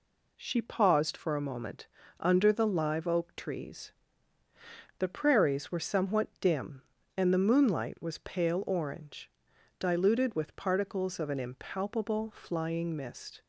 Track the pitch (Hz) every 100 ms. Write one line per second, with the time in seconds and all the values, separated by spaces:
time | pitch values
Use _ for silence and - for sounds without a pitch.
0 | _ _ _ _ - 240 220 - 196 151
1 | 160 - 170 147 143 123 113 - - _
2 | - _ 180 180 208 208 220 180 156 156
3 | 170 170 170 - - 127 131 - - _
4 | _ _ _ _ _ _ - - - _
5 | 185 - 294 254 156 139 - 170 - 196
6 | 185 214 208 _ 185 147 - 135 _ _
7 | _ - 185 185 196 269 269 143 - -
8 | 165 - - - 170 175 - 185 147 -
9 | 147 - - _ _ _ _ _ 185 175
10 | 190 226 262 160 151 - 190 185 202 196
11 | 185 - 147 139 123 131 - 190 202 226
12 | 220 214 220 - - 165 160 165 170 156
13 | 131 - - -